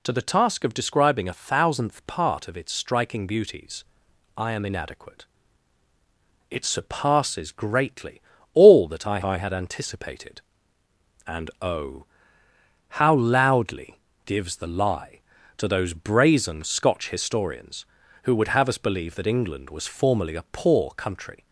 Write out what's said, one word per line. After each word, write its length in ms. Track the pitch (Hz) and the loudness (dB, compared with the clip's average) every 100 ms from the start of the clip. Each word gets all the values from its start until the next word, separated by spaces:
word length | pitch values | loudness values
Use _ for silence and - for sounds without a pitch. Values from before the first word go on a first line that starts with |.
To 60 | - | -4
the 120 | 123 | -4
task 400 | - 185 233 - | 0 2 2 0
of 100 | 123 | -4
describing 560 | 127 - 151 143 123 90 | -4 -2 2 2 2 -6
a 100 | - | -10
thousandth 640 | - 139 165 131 110 - - | -2 2 2 0 -6 -8 -12
part 400 | - 165 80 - | -2 -2 -2 -10
of 100 | 85 | -14
its 160 | - | -10
striking 540 | - - 123 120 113 95 | -10 -2 -2 -2 -6 -4
beauties 560 | 110 104 - - - _ _ _ _ _ | -4 -6 -10 -16 -20 _ _ _ _ _
I 160 | - 113 | -8 -4
am 120 | 110 | -4
inadequate; 600 | 101 92 80 - - - - _ _ _ _ _ _ _ _ _ _ _ _ | -4 -4 -8 -14 -20 -20 -20 _ _ _ _ _ _ _ _ _ _ _ _
it 160 | - | -8
surpasses 840 | - - - - 143 147 - - 78 | -4 -6 -8 -4 2 2 2 -8 -12
greatly 680 | - 107 123 135 - 73 - _ _ _ | -8 -2 -2 -2 -8 -16 -16 _ _ _
all 320 | - 202 160 82 | 10 10 10 6
that 180 | 80 | -6
I 140 | 107 101 | -4 -2
I 160 | 95 92 | -2 -2
had 160 | 101 | -4
anticipated; 880 | 92 92 - - - - 64 - - _ _ _ _ _ _ _ _ | -6 -6 -8 -10 -10 -14 -14 -18 -20 _ _ _ _ _ _ _ _
and 260 | - 85 82 - | -10 -8 -8 -8
oh! 440 | 92 82 69 67 - _ _ _ _ _ _ _ _ | -6 -6 -8 -12 -20 _ _ _ _ _ _ _ _
how 260 | - 151 | 2 4
loudly 880 | 151 117 127 131 127 113 67 65 - _ _ | 6 4 4 6 4 0 -8 -16 -20 _ _
gives 320 | - 101 87 - | -4 -4 -4 -10
the 100 | 85 | -8
lie 540 | 87 101 80 - - _ _ _ - | -2 -2 -2 -8 -20 _ _ _ -6
to 100 | 104 | -2
those 240 | 92 90 | 0 -2
brazen 680 | 82 - 110 151 147 92 78 | -6 0 4 6 4 0 -8
Scotch 480 | 78 - 135 - - | -8 0 0 0 -6
historians 720 | 90 - 113 92 62 - - - _ _ _ | -8 -4 -2 -4 -8 -14 -18 -18 _ _ _
who 120 | - | 0
would 140 | 113 107 | 2 2
have 220 | 135 127 | 2 2
us 80 | - | 0
believe 360 | 110 92 82 - | -2 -2 -6 -4
that 100 | 92 | -2
England 420 | 123 104 69 67 | 0 -2 -8 -12
was 160 | 76 | -12
formerly 500 | - - 135 117 82 | -12 0 2 2 0
a 100 | 80 - | -6 -10
poor 420 | - 180 135 67 - | -2 2 2 0 -6
country! 440 | 104 92 - - _ | -8 -8 -14 -18 _